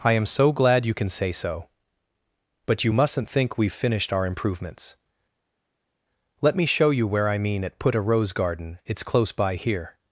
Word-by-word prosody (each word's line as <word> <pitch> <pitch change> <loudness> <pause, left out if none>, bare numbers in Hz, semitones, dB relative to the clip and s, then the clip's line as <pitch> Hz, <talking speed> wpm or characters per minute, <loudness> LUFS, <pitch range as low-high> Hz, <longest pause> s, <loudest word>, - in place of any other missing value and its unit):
'I 115 - +5
am 110 -1 +1
so 135 +7 +5
glad 125 -4 +4
you 115 - 0
can 100 -2 -4
say 95 0 +2
so. 85 - -2 1.0
But - - +1
you 115 - +2
mustn't 135 +1 +2
think 135 -3 -1
we've 110 -3 0
finished 115 -7 -1
our 95 -1 0
improvements. 90 0 -5 1.4
Let 150 +3 +3
me 175 -2 +1
show 150 +1 +4
you 120 -6 +1
where 105 +1 0
I 105 0 -1
mean 105 -2 -3
at 90 - -9
put 130 -4 +1
a - - +2
rose 110 -1 +1
garden. 85 -2 -5
It's 110 -3 -1
close 115 -5 +1
by 95 -3 -2
here.' 90 -3 -5
110 Hz, 190 wpm, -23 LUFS, 95-125 Hz, 1.4 s, I